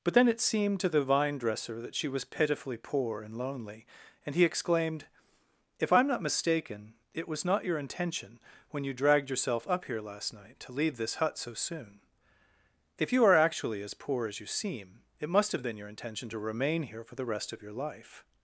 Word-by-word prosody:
But 175 - +1
then 245 +1 +9
it 230 -1 +2
seemed 205 -4 +3
to 185 - +2
the 150 -3 +4
vine 140 +2 +3
dresser 115 -1 -3
that 120 - -10
she 155 - 0
was 135 -2 -3
pitifully 150 -5 -1
poor 115 -3 -2
and 110 +1 -11
lonely, 120 -4 -7 0.4
and 145 - -5
he 175 - +7
exclaimed: 165 -2 +1 0.7
"If - - +2
I - - +10
am 255 - +5
not 245 -9 0
mistaken, 150 -9 0 0.2
it 165 - -6
was 155 +1 -3
not 190 +3 +2
your 175 -4 0
intention, 150 -4 -5 0.3
when 145 -2 -4
you 135 - -3
dragged 140 +1 +4
yourself 125 -3 0
up 180 -1 0
here 110 - -3
last 105 0 -6
night, 105 +3 -19
to - - -12
leave 150 +3 0
this 115 -1 -2
hut 160 -1 0
so 120 - -6
soon. 115 - -5 1.0
If - - -1
you 250 -2 +7
are 190 -3 +10
actually 155 -10 +3
as 105 - -7
poor 125 -5 -3
as 105 +1 -7
you 105 - -13
seem, 105 - -4 0.2
it 150 - -4
must 205 +5 +4
have - - -2
been 115 -4 -4
your 105 0 -11
intention 110 +2 -8
to 110 0 -6
remain 130 +10 0
here 115 -3 -10
for 115 +2 -18
the 130 0 -4
rest 110 -3 -3
of - - -11
your 105 0 -12
life. 145 +6 -8
135 Hz, 215 wpm, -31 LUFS, 115-165 Hz, 1.0 s, I